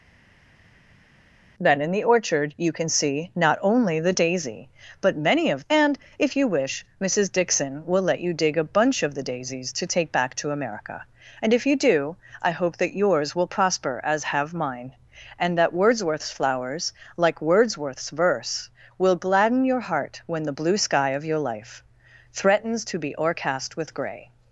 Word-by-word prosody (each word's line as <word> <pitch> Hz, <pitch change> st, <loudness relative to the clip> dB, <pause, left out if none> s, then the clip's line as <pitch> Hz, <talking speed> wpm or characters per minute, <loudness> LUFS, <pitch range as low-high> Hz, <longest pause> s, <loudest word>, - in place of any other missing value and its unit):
Then 145 Hz, 0 st, +4 dB
in 150 Hz, +4 st, -2 dB
the 205 Hz, +3 st, 0 dB
orchard 220 Hz, -11 st, +2 dB
you 170 Hz, -2 st, -1 dB
can 165 Hz, +1 st, -4 dB
see 150 Hz, +2 st, +1 dB
not 155 Hz, -4 st, +3 dB
only 195 Hz, -6 st, +2 dB
"the 180 Hz, +3 st, +2 dB
daisy," 180 Hz, -1 st, -1 dB, 0.3 s
but 190 Hz, -2 st, +3 dB
many 275 Hz, -, +3 dB
of -, -, -4 dB
and, 295 Hz, -2 st, +4 dB, 0.2 s
if 290 Hz, -2 st, +1 dB
you 275 Hz, -1 st, +2 dB
wish, 135 Hz, -7 st, -2 dB
Missus 195 Hz, +1 st, +1 dB
Dixon 155 Hz, -5 st, 0 dB
will 185 Hz, +2 st, +2 dB
let 175 Hz, -, +1 dB
you 175 Hz, 0 st, -3 dB
dig 155 Hz, -1 st, 0 dB
a 165 Hz, -, +2 dB
bunch 225 Hz, -, +2 dB
of 145 Hz, -2 st, -1 dB
the 140 Hz, -, -6 dB
daisies 130 Hz, 0 st, -7 dB
to 180 Hz, +8 st, -4 dB
take 170 Hz, -3 st, 0 dB
back 125 Hz, +1 st, 0 dB
to 150 Hz, -, -4 dB
America; 135 Hz, -7 st, -8 dB, 0.4 s
and 220 Hz, +1 st, +2 dB
if 245 Hz, +2 st, +3 dB
you 285 Hz, +1 st, +4 dB
do, 165 Hz, -, +2 dB, 0.2 s
I 180 Hz, -, +2 dB
hope 170 Hz, -1 st, -3 dB
that 180 Hz, 0 st, -1 dB
yours 175 Hz, -6 st, +1 dB
will 180 Hz, 0 st, +1 dB
prosper 185 Hz, 0 st, 0 dB
as 150 Hz, 0 st, -1 dB
have 145 Hz, +3 st, -1 dB
mine, 130 Hz, -6 st, -6 dB, 0.4 s
and 175 Hz, -1 st, 0 dB
that 170 Hz, -1 st, +3 dB
Wordsworth's 185 Hz, -, +1 dB
flowers, 135 Hz, +5 st, -2 dB, 0.2 s
like 170 Hz, -2 st, +1 dB
Wordsworth's 155 Hz, -, +1 dB
verse, 150 Hz, -7 st, -1 dB, 0.3 s
will 185 Hz, 0 st, +4 dB
gladden 200 Hz, +8 st, +3 dB
your 255 Hz, -1 st, +1 dB
heart 195 Hz, -7 st, -4 dB
when 165 Hz, -2 st, -4 dB
the 145 Hz, -2 st, -6 dB
blue 170 Hz, +6 st, +1 dB
sky 140 Hz, -8 st, +2 dB
of 140 Hz, +2 st, -4 dB
your 155 Hz, -1 st, -2 dB
life 115 Hz, -5 st, -7 dB, 0.5 s
threatens 210 Hz, -, +1 dB
to 190 Hz, -, -6 dB
be 145 Hz, -3 st, -6 dB
o'ercast 135 Hz, -6 st, -3 dB
with 160 Hz, -3 st, -7 dB
gray. 135 Hz, -3 st, -9 dB
165 Hz, 175 wpm, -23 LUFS, 145-195 Hz, 0.5 s, Then